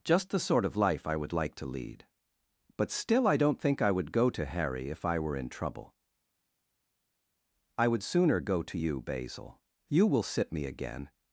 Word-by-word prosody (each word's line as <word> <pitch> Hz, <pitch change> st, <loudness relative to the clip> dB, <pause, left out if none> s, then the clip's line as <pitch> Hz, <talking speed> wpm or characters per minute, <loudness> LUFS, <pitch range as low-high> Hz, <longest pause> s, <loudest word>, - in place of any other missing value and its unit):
Just 185 Hz, +3 st, +3 dB
the 195 Hz, -, +1 dB
sort -, -, +2 dB
of -, -, -3 dB
life -, -, +2 dB
I 80 Hz, -, -1 dB
would 75 Hz, -1 st, -5 dB
like -, -, -1 dB
to -, -, -9 dB
lead. 65 Hz, -2 st, -9 dB, 0.7 s
But -, -, 0 dB
still 235 Hz, 0 st, +3 dB
I -, -, +5 dB
don't 145 Hz, 0 st, +3 dB
think 140 Hz, -1 st, +1 dB
I 105 Hz, -, +5 dB
would 90 Hz, -5 st, -2 dB
go 120 Hz, +2 st, +4 dB
to 80 Hz, -10 st, -4 dB
Harry 70 Hz, -4 st, -3 dB
if 80 Hz, +3 st, -8 dB
I 85 Hz, -1 st, +1 dB
were 80 Hz, -2 st, -3 dB
in 65 Hz, -2 st, -6 dB
trouble. -, -, -8 dB, 1.8 s
I 115 Hz, -, +4 dB
would 115 Hz, -3 st, +1 dB
sooner 175 Hz, -, +4 dB
go 95 Hz, -5 st, -1 dB
to 85 Hz, -, -8 dB
you, 80 Hz, -5 st, -2 dB
Basil." 60 Hz, 0 st, -8 dB, 0.3 s
"You 175 Hz, +8 st, +5 dB
will 130 Hz, -, +3 dB
sit -, -, -2 dB
me 75 Hz, -4 st, -4 dB
again?" 70 Hz, +1 st, -8 dB
85 Hz, 195 wpm, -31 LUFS, -, 1.8 s, I